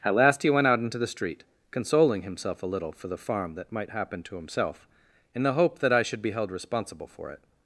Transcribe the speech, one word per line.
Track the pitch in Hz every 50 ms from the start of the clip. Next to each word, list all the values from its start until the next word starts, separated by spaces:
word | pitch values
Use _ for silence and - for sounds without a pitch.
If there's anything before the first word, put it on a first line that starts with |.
| -
At | 104 98
last | 110 131 143 143 - -
he | -
went | 143 143 139
out | 131 123 113
into | 117 117 -
the | 120 120
street, | 113 - - 107 87 - _ - _ _ _ _ _
consoling | - 131 110 - - 151 160 139 110 95 87
himself | 98 92 - - 101 85 - -
a |
little | 92 95 95 82 80
for | 76 - -
the | 92 90
farm | - - - 117 101 92 82 80
that | 90 85 _
might | 113 110 104 -
happen | - 110 98 - - 90 85
to | - 101
himself, | 90 80 80 - 127 104 80 76 - - _ _ _ _ _ _ _ _ _ _
in | 123 135
the | 139 131
hope | 151 175 165 - -
that | - 127 120
I | 120 113
should | - - 110
be | 104 110
held | 98 113 107 92
responsible | 92 90 - _ 120 117 101 - - 78 80
for | - - - - 71
it. | 73 - _ _ _ _ _